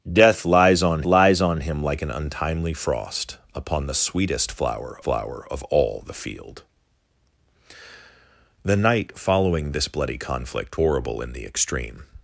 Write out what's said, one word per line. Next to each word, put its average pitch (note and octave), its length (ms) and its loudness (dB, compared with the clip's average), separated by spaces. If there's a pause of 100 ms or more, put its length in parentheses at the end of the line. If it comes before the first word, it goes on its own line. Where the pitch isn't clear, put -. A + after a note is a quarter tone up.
"Death G#2+ 360 6
lies F2+ 360 6
on E2 240 2
lies F#2 340 6
on E2+ 220 0
him D2 240 -4
like D2 180 -2
an D2+ 80 -6
untimely D#2 640 -4
frost - 640 -6 (160)
Upon C#2+ 320 -4
the C#2 80 -6
sweetest - 580 -2
flower B1 480 -6
flower A#1 500 -4
of C2 160 -8
all A1+ 400 2
the - 80 -14
field." - 500 -14 (2000)
The G2+ 140 2
night A2+ 400 0
following F2 560 0
this D2+ 160 -2
bloody C2 300 -4
conflict B1 600 -8
horrible B1 420 0
in A#1+ 120 -10
the A#1+ 120 -12
extreme. - 600 -6 (180)